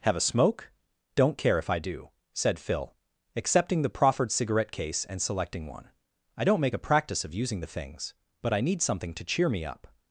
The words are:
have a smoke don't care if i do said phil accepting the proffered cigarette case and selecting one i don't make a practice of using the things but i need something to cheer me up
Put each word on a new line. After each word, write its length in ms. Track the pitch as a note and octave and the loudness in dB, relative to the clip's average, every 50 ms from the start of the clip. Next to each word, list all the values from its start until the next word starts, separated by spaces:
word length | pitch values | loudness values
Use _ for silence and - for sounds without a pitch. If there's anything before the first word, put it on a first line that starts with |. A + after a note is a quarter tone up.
have 140 | - A2+ F2+ | 2 2 2
a 60 | E2+ | 2
smoke 500 | - - - A#2 C#3 G3+ A3 - - - _ _ _ _ _ _ _ _ _ | 0 0 4 4 4 4 4 0 -12 -20 _ _ _ _ _ _ _ _ _
don't 240 | - B2+ D3+ - | 4 4 4 2
care 220 | - - B2+ F#2+ E2 | 2 2 2 2 2
if 100 | D#2 - | 2 0
i 80 | F#2 | -2
do 320 | E2+ D#2 F#2+ E2 C2 C2 - _ _ _ _ _ | -2 -2 -6 -8 -8 -12 -16 _ _ _ _ _
said 240 | - - A2+ F2+ | -2 0 0 0
phil 380 | - - - F#2 D2+ C2+ - _ _ _ _ _ _ _ _ _ | 0 -2 -2 -2 -2 -2 -8 _ _ _ _ _ _ _ _ _
accepting 480 | A#2 - - - F3+ E3+ - F#3 E3 C#3+ | -6 -4 2 2 2 2 2 0 0 0
the 60 | B2+ | -2
proffered 420 | - - C#3+ C3+ C3 - C3 A2 | 2 4 4 4 4 2 -2 0
cigarette 400 | - - B2 G#2 G#2+ A2 A2 - | 0 -2 0 2 2 0 0 0
case 340 | - - E2 D2+ D#2 - - | -4 -6 -6 -4 -4 -6 -6
and 160 | - F#2+ F#2+ | -6 -6 -6
selecting 460 | - - G#2 F#2+ F2 - - F2 D#2 | -4 -2 -2 -2 -4 -4 -6 -8 -8
one 220 | D2 A#1 - - - _ _ _ _ _ _ _ _ _ | -8 -12 -14 -16 -20 _ _ _ _ _ _ _ _ _
i 80 | - A#2 | 0 2
don't 160 | F3 G#3+ F3 | 2 4 4
make 160 | D3 B2+ A#2 | 2 0 0
a 60 | B2 | -2
practice 460 | - - D3+ D3+ - - F#2+ - - | 2 4 2 2 4 0 -6 -6 -6
of 80 | D#2 D#2 | -6 -4
using 300 | G2 B2+ B2 A2 F2+ | -4 -4 -2 -4 -6
the 60 | D#2+ | -6
things 460 | - - - C#2+ C2+ D#2 D#2 - - - _ _ _ _ _ | -6 -6 -8 -8 -8 -10 -12 -12 -14 -14 _ _ _ _ _
but 100 | - A2+ | -2 0
i 80 | G#2+ G#2 | 0 2
need 220 | A#2 D#3+ G3 E3+ | 2 0 0 0
something 320 | - - A2 F2 - E2+ E2 | 0 -2 -2 -2 -4 -8 -8
to 100 | - F2 | -8 -6
cheer 240 | - - - F3 D#3+ | -4 0 2 2 2
me 160 | A2+ F2 D#2 | 2 0 -4
up 220 | D2 B1 - - - _ _ _ _ | -6 -8 -10 -16 -20 _ _ _ _